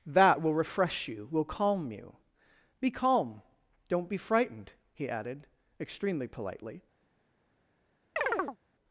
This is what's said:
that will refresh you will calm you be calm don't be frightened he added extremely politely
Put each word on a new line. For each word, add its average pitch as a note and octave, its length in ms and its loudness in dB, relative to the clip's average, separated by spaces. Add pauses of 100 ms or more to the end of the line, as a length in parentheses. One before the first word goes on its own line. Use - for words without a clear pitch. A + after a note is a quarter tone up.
that E3+ 360 6
will D#3+ 120 2
refresh E3 540 0
you G#2+ 240 -8
will D#3 140 2
calm F#3+ 460 0
you - 240 -12 (640)
be B3+ 120 0
calm F3 500 0 (480)
don't F3 200 0
be G3+ 80 -4
frightened G3 560 -2 (200)
he C3+ 160 -6
added A#2 380 -6 (320)
extremely D#3+ 480 -4
politely A2 540 -10 (2000)